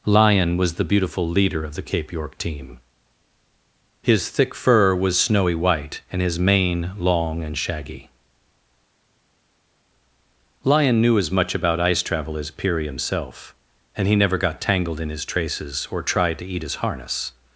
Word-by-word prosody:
Lion 105 -5 +5
was 90 -3 0
the - - 0
beautiful 95 -3 0
leader 90 -3 +1
of 75 -1 -9
the - - -6
Cape 75 - -4
York 80 -4 -7
team. 70 -6 -7 1.2
His - - +2
thick - - 0
fur 105 -7 +5
was 90 -1 +1
snowy 100 -6 +3
white, 85 -3 -1
and 90 0 -1
his 85 -2 -1
mane 90 -2 +2
long 85 -3 0
and 75 0 -7
shaggy. 75 -2 -5 2.6
Lion 135 -5 +4
knew 115 -1 +4
as 90 -6 0
much 95 -1 +1
about 85 -1 0
ice 90 0 +2
travel 80 -1 -4
as 75 0 -6
Peary 80 -1 -2
himself, 65 -4 -5 0.4
and 100 - -1
he 105 +2 +3
never 100 -2 +3
got 85 -3 -2
tangled 90 -5 0
in 80 -1 -4
his 75 0 -5
traces 75 -4 -3
or - - -4
tried 85 -3 0
to 90 - -9
eat 90 -2 -5
his - - -4
harness. - - -4
90 Hz, 155 wpm, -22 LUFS, 80-95 Hz, 2.6 s, Lion